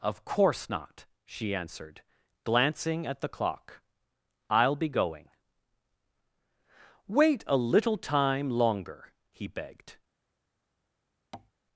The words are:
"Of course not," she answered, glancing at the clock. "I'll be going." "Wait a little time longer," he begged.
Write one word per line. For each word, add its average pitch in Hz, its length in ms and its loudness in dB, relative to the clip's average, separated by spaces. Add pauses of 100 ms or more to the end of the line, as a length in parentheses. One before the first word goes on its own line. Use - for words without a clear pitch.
"Of - 240 -4
course - 420 0
not," - 380 -8 (200)
she 104 280 -6
answered, 80 480 -8 (420)
glancing 147 600 0
at 135 160 -6
the 139 80 -4
clock. - 540 -6 (680)
"I'll 120 260 4
be 156 140 -4
going." 85 400 -2 (1800)
"Wait 277 400 4
a 139 100 2
little 156 420 2
time 139 520 0
longer," 113 640 0 (160)
he - 160 -10
begged. - 540 -12 (1800)